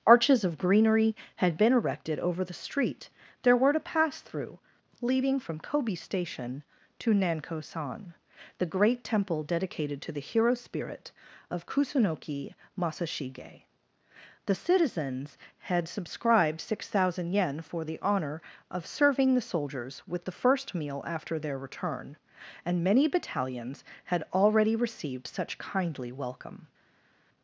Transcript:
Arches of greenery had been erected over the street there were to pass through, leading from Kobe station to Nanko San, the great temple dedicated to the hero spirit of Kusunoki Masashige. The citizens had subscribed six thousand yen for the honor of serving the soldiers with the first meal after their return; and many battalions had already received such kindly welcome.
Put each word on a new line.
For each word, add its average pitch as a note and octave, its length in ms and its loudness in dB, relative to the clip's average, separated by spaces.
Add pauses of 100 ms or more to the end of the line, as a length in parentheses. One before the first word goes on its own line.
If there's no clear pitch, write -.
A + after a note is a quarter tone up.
Arches A#3+ 360 8
of E3+ 140 0
greenery A3 580 4 (200)
had E3+ 220 2
been A3 160 6
erected D#3 460 0
over F3 240 0
the F3 100 -6
street - 560 -4 (340)
there B3 140 6
were C4+ 160 4
to D4+ 60 2
pass D#4+ 420 -2
through, - 380 -8 (420)
leading C4 380 0
from D#3+ 200 -6
Kobe A#3 360 -2
station D3+ 680 -6 (360)
to A3+ 140 0
Nanko E3 520 0
San, D#3 480 -10 (460)
the F#3 80 0
great G#3 360 2
temple G3 400 0
dedicated D3+ 600 -2
to - 100 -10
the D3 80 -6
hero A3+ 340 2
spirit - 580 -8 (380)
of F3 160 -6
Kusunoki E3 880 -2 (240)
Masashige. D#3+ 840 -6 (800)
The G3 100 0
citizens D3 840 0 (260)
had F3 220 0
subscribed F3 760 2
six - 260 -6
thousand F3+ 440 0
yen E3 280 0
for E3 240 -6
the D#3 160 -6
honor E3 400 0 (300)
of F3 160 -6
serving C4+ 480 4
the B3+ 80 2
soldiers C#3 680 -4
with E3+ 160 -4
the - 80 -6
first - 420 0
meal C#3+ 320 -4
after D#3+ 320 -4
their C#3+ 200 -4
return; C3+ 580 -8 (480)
and F3 180 0
many A3 240 4
battalions C3 760 -4 (220)
had F3 260 0
already G#3+ 420 4
received D3+ 540 -4
such - 300 -6
kindly D#3 520 -4
welcome. B2+ 580 -10 (760)